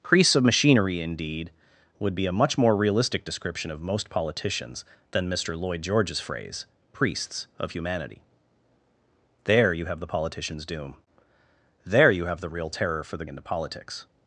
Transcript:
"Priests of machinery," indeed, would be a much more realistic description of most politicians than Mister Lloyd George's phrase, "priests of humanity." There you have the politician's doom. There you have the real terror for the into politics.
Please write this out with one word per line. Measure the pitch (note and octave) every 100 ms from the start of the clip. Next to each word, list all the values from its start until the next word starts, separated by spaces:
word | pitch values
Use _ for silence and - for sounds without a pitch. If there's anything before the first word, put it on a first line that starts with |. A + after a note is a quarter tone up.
"Priests | - F3 F3+
of | C#3+
machinery," | B2 - D3 B2 F#2+ F2
indeed, | E2 D#2+ D#2 D#2 E2 _ _ _ _ _
would | G2+
be | F#2
a | F#2
much | F#2 C#3 -
more | A#2
realistic | G2+ G#2 G2+ A#2+ -
description | - - F2 E2+ E2+
of | D2+
most | F2 G#2+ -
politicians | F#2 D#2+ - - - A#1+ - - _ _
than | - F2+
Mister | F2+ -
Lloyd | E2 F2+ F2
George's | E2+ A2 F2+ D2
phrase, | - B1 G1+ - - _ _
"priests | - A#2+ - - - - _
of | -
humanity." | E2+ E2+ F2+ C2 G1+ _ _ _ _ _ _ _ _ _ _ _ _
There | - A2+ G#2
you | E2+ E2+
have | E2
the | E2+
politician's | E2 D#2+ E2+ - D2+
doom. | D#2 D#2+ C#2 C2+ _ _ _ _ _ _ _ _
There | - A2 D3+
you | F#2 F2
have | E2+
the | F2+
real | E2+ D#2+
terror | - F#2 D#2+
for | D2+ E2
the | D#2
into | C#2
politics. | - F2 D2+ - - - - _